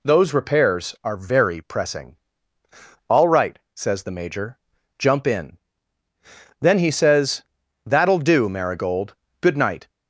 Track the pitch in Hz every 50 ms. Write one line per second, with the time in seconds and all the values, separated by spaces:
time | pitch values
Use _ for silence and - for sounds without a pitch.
0 | _ 139 147 175 190 156 143 139 131 - 147 151 139 104 90 90 - - - _
1 | _ 113 107 95 95 92 127 135 117 92 85 82 - _ - 107 92 - - 78
2 | 65 64 76 _ _ _ _ _ _ _ _ _ _ _ _ - - - _ _
3 | _ _ 110 135 165 170 165 151 117 80 - _ _ _ _ - - 117 101 95
4 | - 101 92 90 87 87 - 98 101 117 123 _ _ _ _ _ _ _ _ _
5 | - 135 139 143 - 135 113 92 78 62 - _ _ _ _ _ _ _ _ _
6 | _ _ _ _ _ - - - - _ _ _ 135 165 202 196 175 160 143 -
7 | 165 147 147 147 143 127 - - _ _ _ _ _ _ _ _ _ 110 135 147
8 | 175 185 196 175 139 156 170 143 113 98 95 95 92 90 90 85 101 90 90 92
9 | 101 - _ _ _ _ _ _ - 180 151 143 131 104 87 71 - _ _ _
10 | _